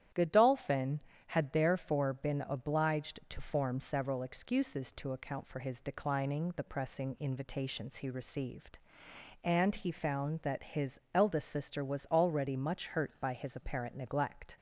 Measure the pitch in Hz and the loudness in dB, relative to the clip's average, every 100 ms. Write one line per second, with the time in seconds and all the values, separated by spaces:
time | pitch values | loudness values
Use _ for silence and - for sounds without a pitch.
0 | - - 170 208 240 277 - 135 131 147 | -4 0 6 8 8 6 2 0 2 -2
1 | - - - 165 139 160 160 185 - 143 | -6 -20 0 0 2 4 4 4 2 2
2 | 139 131 147 143 - 139 147 151 156 156 | 2 0 0 0 0 -4 0 2 4 2
3 | 147 - - - - 147 135 127 - 139 | -2 -10 -8 -8 -2 0 2 -2 0 -2
4 | 131 131 127 - - 254 269 139 131 - | 0 -2 -4 -8 0 0 0 -2 -6 -6
5 | 139 131 - 143 - - 131 120 - - | -4 -4 -4 -6 -6 -6 -6 -4 -6 -4
6 | 147 139 139 143 170 160 - - 135 - | 0 0 0 0 -2 -2 -4 -4 -4 -4
7 | 135 127 143 131 135 - 135 - 110 - | -4 -2 -2 -2 -4 -4 -4 -4 -8 -6
8 | 135 127 - - 127 - - - _ - | -6 -6 -6 -4 -6 -8 -16 -20 _ -20
9 | - - - - 175 170 190 - 180 - | -20 -18 -20 -6 0 4 2 0 -4 -2
10 | 151 139 143 160 143 135 - 156 139 - | -2 0 -2 -2 -2 -4 -4 -2 -2 -6
11 | _ 180 208 160 - 147 - - 139 139 | _ 2 4 2 -2 -6 -4 -6 -4 -4
12 | - 160 175 151 135 131 143 185 - 165 | 2 4 4 2 0 -2 -2 -4 -4 -2
13 | 139 - 135 127 135 - - 131 120 135 | -2 -4 -6 -4 -8 -6 -4 -4 -4 -6
14 | 127 143 139 - - - | -2 0 0 -4 -18 -18